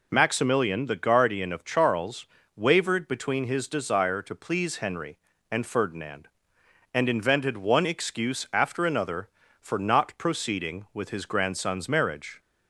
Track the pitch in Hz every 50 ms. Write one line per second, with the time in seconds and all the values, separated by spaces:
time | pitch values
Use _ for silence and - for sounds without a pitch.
0 | _ _ - 127 151 160 - - 139 127 131 139 131 104 95 110 139 123 113 -
1 | - 117 117 123 127 117 104 98 92 90 87 85 _ - - 165 160 143 98 85
2 | 85 98 - - - _ _ _ _ _ _ - 104 127 165 185 175 180 185 185
3 | 156 - 131 120 - - 135 135 131 117 131 135 120 - - 151 127 - 110 98
4 | 92 92 92 101 - - 107 - - - 170 180 175 165 - - 113 98 90 85
5 | 76 73 76 _ _ _ _ _ _ _ - 90 117 - - 123 107 90 80 82
6 | 78 76 73 71 78 _ _ _ _ _ _ _ _ _ _ _ _ _ - 123
7 | 127 123 120 110 101 127 139 143 131 135 120 104 95 101 117 151 180 170 170 -
8 | - - - 117 113 120 131 - - - - 104 135 - - - 175 170 147 117
9 | 95 87 85 87 101 _ _ _ _ _ _ _ _ - 117 104 98 104 117 139
10 | - - - - - 170 165 - - - 104 92 87 80 82 92 104 _ _ 104
11 | 98 - - 101 90 - - 101 95 95 92 - - 104 95 92 82 113 143 160
12 | 135 90 76 73 - - - - _ _ _ _ _